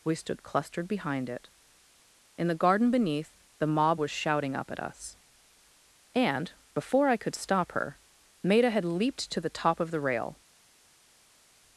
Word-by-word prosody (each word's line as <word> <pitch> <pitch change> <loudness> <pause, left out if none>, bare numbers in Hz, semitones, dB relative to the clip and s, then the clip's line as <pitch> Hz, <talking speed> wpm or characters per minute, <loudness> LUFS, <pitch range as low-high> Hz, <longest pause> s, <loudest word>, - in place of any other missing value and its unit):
We 160 0 +1
stood - - -7
clustered 170 +4 -3
behind 145 -11 -3
it. 120 - -10 0.9
In 170 - 0
the 170 - +1
garden 190 +8 +5
beneath, 160 -12 0 0.2
the 155 - +1
mob 155 +1 +3
was 145 -1 -1
shouting 145 -3 0
up - - -6
at - - -8
us. - - -9 1.0
And, - - +1 0.2
before 260 - +3
I 245 - +5
could - - -5
stop 185 -3 0
her, - - -4 0.4
Maida 235 +7 +6
had 215 -4 +1
leaped 210 +11 -1
to 190 - -2
the 160 - -3
top 165 +2 +1
of 170 -1 -1
the 160 -2 -2
rail. 130 -5 -1
165 Hz, 160 wpm, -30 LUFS, 150-200 Hz, 1.0 s, Maida